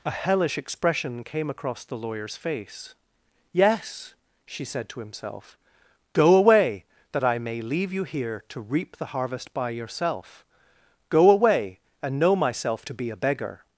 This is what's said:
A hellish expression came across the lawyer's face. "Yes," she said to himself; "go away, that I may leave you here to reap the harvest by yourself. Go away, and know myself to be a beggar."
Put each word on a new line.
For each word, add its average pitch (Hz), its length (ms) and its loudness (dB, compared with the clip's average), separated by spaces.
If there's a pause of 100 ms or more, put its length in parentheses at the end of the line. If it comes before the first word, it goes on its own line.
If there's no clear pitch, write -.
A 156 80 -4
hellish 185 460 -2
expression 139 640 -4
came 156 260 -6
across 139 340 -8
the 127 140 -10
lawyer's 110 380 -8
face. - 600 -10 (560)
"Yes," - 640 0 (300)
she - 200 -10
said 120 240 -8
to - 100 -12
himself; 104 580 -12 (560)
"go 160 220 8
away, 190 500 6 (260)
that 135 120 -2
I 120 140 2
may 117 240 -6
leave 170 320 -4
you 190 100 -6
here 120 460 -6
to 127 120 -12
reap 127 360 -6
the 143 100 -8
harvest 127 460 -6
by 127 160 -4
yourself. 117 760 -8 (680)
Go 165 200 8
away, 196 500 4 (220)
and 139 160 -4
know 175 180 4
myself 123 520 -2
to - 80 -10
be 117 160 -6
a 107 80 -10
beggar." 113 440 -4 (160)